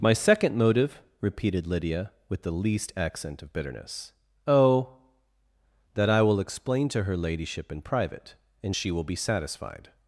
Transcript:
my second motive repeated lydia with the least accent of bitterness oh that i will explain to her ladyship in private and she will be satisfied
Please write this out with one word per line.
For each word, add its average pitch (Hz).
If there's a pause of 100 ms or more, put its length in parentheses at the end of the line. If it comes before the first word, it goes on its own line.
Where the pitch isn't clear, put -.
my 113
second 208
motive 117 (180)
repeated 92
lydia 85 (160)
with 92
the 85
least 107
accent 78
of 73
bitterness 64 (340)
oh 131 (960)
that 104
i 110
will 107
explain 131
to 113
her 95
ladyship 82
in 76
private - (300)
and 95
she 90
will 85
be 85
satisfied - (180)